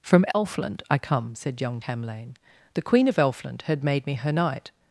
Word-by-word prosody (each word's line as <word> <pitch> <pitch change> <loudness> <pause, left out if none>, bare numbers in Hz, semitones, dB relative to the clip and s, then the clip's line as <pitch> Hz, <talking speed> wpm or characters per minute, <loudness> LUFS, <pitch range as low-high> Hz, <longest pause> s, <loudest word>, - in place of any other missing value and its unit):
"From 180 +1 +7
Elfland 205 -2 -2
I 150 - +5
come," 120 -6 -2
said 130 +1 -6
young 120 -3 -4
Tamlane. 115 +1 -8 0.4
"The 170 - 0
Queen 245 +8 +5
of 260 - +1
Elfland 115 - 0
had 150 -3 -1
made 140 -2 +1
me 140 - -3
her 140 +3 -2
knight." 155 -3 -1
140 Hz, 195 wpm, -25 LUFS, 120-155 Hz, 0.4 s, From